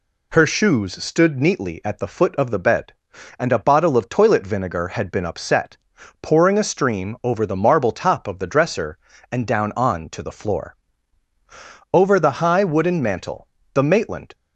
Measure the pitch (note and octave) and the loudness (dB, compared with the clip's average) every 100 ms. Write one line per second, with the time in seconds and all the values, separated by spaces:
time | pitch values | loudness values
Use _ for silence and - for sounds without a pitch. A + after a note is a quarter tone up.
0 | _ _ _ E3 D3+ - G#3+ B2+ F#2+ - | _ _ _ 2 2 2 2 2 -2 -8
1 | - - E3 C3+ D3+ G3 F#2 D#2+ G#2 - | -6 2 2 2 0 0 -6 -6 -8 -6
2 | G2 - F#3 - B2+ G2+ F#2 F#2 - _ | -10 -2 -2 0 -2 0 0 0 -2 _
3 | _ - - - B2+ A#2 - D3 E3 B2 | _ -20 -20 -6 -2 0 2 2 4 0
4 | G#2 - A3 D3+ G2 G2+ F#2 F2 F2 - | 0 2 4 4 0 -6 -4 -6 -6 -6
5 | F#2+ G2+ F2 - - C3+ - _ _ _ | -4 -4 -6 -8 -2 -2 -2 _ _ _
6 | - _ - D#3 F3+ G3+ G#3 - C3+ G2+ | -20 _ 0 4 4 2 -2 -2 -2 -2
7 | F#2 A#2 A#2+ A2 G2+ F#2+ A2 D#3 A#2+ - | -6 -6 -6 -2 -4 2 4 4 2 0
8 | F#3 E3 - F2+ F2+ D3 E3 - D#2 F2 | -2 -2 -4 -8 -2 0 0 -4 -8 -10
9 | _ _ _ B2+ A2+ A2 G#2 G#2+ B2+ F2 | _ _ _ -6 -2 -2 -2 -2 -2 -2
10 | D#2+ - E2 - G#2+ F2 - _ _ _ | -8 -12 -14 -10 -4 -4 -6 _ _ _
11 | _ _ _ _ _ - - - _ E3 | _ _ _ _ _ -20 -20 -20 _ 2
12 | F#3+ G3 D#3 - E3+ F3 G3+ D3+ E3 F3+ | 4 4 2 0 0 2 2 0 0 0
13 | A2+ F2+ - C2 _ _ _ - C#3+ G3 | -2 -4 -8 -12 _ _ _ 0 2 2
14 | G3+ E2 - - _ | 0 -10 -12 -20 _